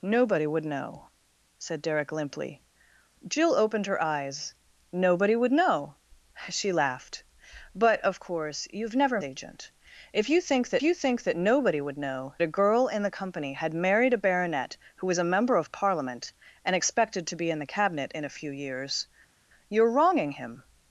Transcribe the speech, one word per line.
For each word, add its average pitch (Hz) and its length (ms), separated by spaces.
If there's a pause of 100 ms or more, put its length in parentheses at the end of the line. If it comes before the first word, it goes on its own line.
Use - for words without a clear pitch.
"Nobody 202 440
would 156 180
know," - 440 (500)
said 156 240
Derek 151 280
limply. 147 520 (640)
Jill 320 260
opened 214 320
her 196 160
eyes. 143 500 (400)
"Nobody 185 440
would 240 160
know!" 214 420 (560)
She 190 220
laughed. 143 520 (520)
"But, 214 260
of 196 180
course, 156 520
you've 214 240
never 254 260
agent. - 520 (400)
If 214 160
you 339 140
think 254 260
that 180 140
you 339 140
think 247 260
that 170 140
nobody 196 440
would 143 200
know 135 420
a 160 140
girl 220 320
in 214 160
the 196 120
company 160 380
had 160 180
married 196 400
a 226 120
baronet 180 520 (200)
who - 100
was 180 120
a 175 160
member 240 220
of 160 160
parliament 143 640 (280)
and 185 140
expected 202 520
to 165 120
be 170 100
in 156 100
the 143 140
Cabinet 175 380
in 151 140
a 135 100
few 151 140
years, 139 580 (600)
you're 226 220
wronging 269 400
him! 127 320 (280)